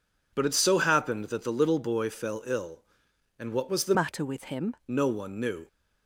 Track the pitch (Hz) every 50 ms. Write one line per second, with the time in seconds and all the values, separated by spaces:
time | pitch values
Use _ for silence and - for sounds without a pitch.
0 | _ _ _ _ _ _ _ 139 135 143 139 - - 185 190 180 165 165 156 151
1 | 147 - 113 107 104 - 120 110 - 123 113 123 156 156 160 151 117 117 117 113
2 | 110 110 - - - 110 107 107 - 123 127 113 92 82 82 - _ _ _ _
3 | _ _ _ _ _ _ _ _ 117 117 110 127 131 160 190 170 - 185 190 170
4 | 160 147 - - 156 131 135 - - - 143 127 170 220 247 _ _ - 123 139
5 | 143 135 113 104 98 95 95 104 123 120 95 82 80 - _ _ _ _ _ _
6 | _